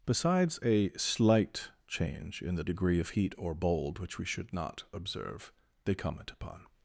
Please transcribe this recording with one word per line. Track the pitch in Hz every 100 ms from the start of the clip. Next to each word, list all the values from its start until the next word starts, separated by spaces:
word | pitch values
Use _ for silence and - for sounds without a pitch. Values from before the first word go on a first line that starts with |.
Besides | - 120 165 185 175 -
a | 120 107 98 -
slight | - - 110 110 - - - _ _
change | - 82 73 82 -
in | 80
the | 87
degree | 78 87 92 87
of | 82
heat | - 95 -
or | 87
bold | 80 90 82 71 67
which | 90 -
we | -
should | - 87
not | 90 78 - -
observe, | - 92 - 50 - - _ _ _ -
they |
comment | 95 78 - -
upon. | - 87 90 - _